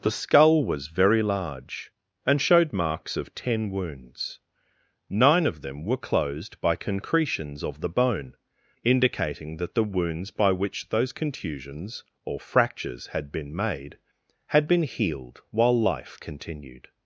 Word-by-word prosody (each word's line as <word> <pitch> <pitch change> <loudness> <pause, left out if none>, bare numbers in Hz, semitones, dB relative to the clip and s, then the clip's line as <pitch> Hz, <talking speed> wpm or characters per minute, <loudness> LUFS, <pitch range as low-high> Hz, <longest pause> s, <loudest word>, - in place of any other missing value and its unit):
The 110 - +1
skull 155 +6 +6
was 70 - -3
very 95 +7 +4
large, 90 -11 -4 0.3
and 140 +1 +4
showed 170 -3 +5
marks 80 -5 -2
of - - -6
ten 110 -4 -2
wounds. 75 -10 -6 0.7
Nine 145 - +5
of 75 - -1
them 70 +3 -8
were 120 +2 -2
closed 75 +7 -2
by 85 - +2
concretions 100 - -2
of - - -5
the - - -2
bone, 95 - 0 0.5
indicating 95 - +1
that 90 +6 -5
the 115 - +4
wounds 90 -2 -3
by 100 -2 +3
which 95 +1 -4
those 120 +4 0
contusions 80 - -6 0.2
or - - -5
fractures - - 0
had 75 -2 -5
been 75 0 -6
made 85 -9 -4 0.5
had 150 0 +4
been 175 0 +4
healed 80 - -4
while 120 +2 +4
life 90 - -1
continued. 70 -4 -11
95 Hz, 140 wpm, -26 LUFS, 75-120 Hz, 0.7 s, skull